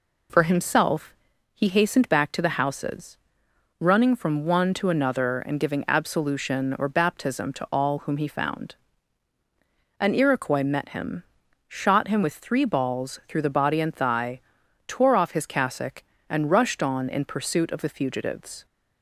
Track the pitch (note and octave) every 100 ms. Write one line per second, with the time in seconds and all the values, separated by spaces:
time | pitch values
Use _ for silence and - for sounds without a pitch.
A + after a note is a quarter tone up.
0 | _ _ _ F3 E3 F3+ - A#3+ F#3 D3+
1 | - _ _ _ _ _ G#3 G3 G3+ C4+
2 | B3 D3+ D3 - E3+ - C#3 - - -
3 | - - _ _ _ _ _ _ E3 G3+
4 | B3+ B3 E3 D3+ D3+ F3 F3+ F#3 F#3+ D#3+
5 | C3+ C3 B2+ B2+ - D3 D3 C#3+ - D3
6 | D#3 E3+ D3 C#3 - C3 C3+ C3+ C#3 D3+
7 | F3 - C#3+ - G2+ - - C#3 C#3+ D3
8 | - D3 D3 - D2 - - - _ _
9 | _ _ _ _ _ _ _ _ _ _
10 | G3+ D#3+ C#4 C4 - C#3+ C#3 C#3+ - -
11 | - F3 _ _ _ _ _ - G#3 G3
12 | - G#3+ D#3+ - - A#3+ C#4 C#3+ B2+ B2+
13 | C3 - - D#3+ D3 C#3+ C#3+ D#3 D#3+ -
14 | C3 A#2 A#2+ B2+ _ _ _ _ - -
15 | C4 A3+ E3+ E3 - D3 B2+ - C3 -
16 | _ _ _ D#3 D3 G3 B3 - C#3+ C3
17 | C3 - - C#3+ - E3+ E3 D#3+ D#3 -
18 | C3 A2 - - - - _ _ _ _